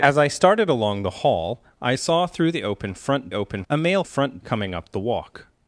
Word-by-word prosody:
As 140 Hz, 0 st, +6 dB
I 145 Hz, -1 st, +6 dB
started 200 Hz, +8 st, +5 dB
along 105 Hz, -4 st, +1 dB
the 90 Hz, -, -5 dB
hall, -, -, +1 dB, 0.2 s
I 125 Hz, +1 st, +1 dB
saw 170 Hz, +5 st, +2 dB
through 170 Hz, -1 st, 0 dB
the 165 Hz, -, -3 dB
open 100 Hz, -1 st, -5 dB
front 140 Hz, +7 st, -2 dB
open 100 Hz, -1 st, -5 dB
a 145 Hz, -, +2 dB
mail 175 Hz, +4 st, +3 dB
front 140 Hz, -4 st, -2 dB
coming 105 Hz, -6 st, -3 dB
up 85 Hz, -1 st, -9 dB
the -, -, -4 dB
walk. 120 Hz, +4 st, -5 dB
140 Hz, 210 wpm, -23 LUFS, 105-165 Hz, 0.2 s, As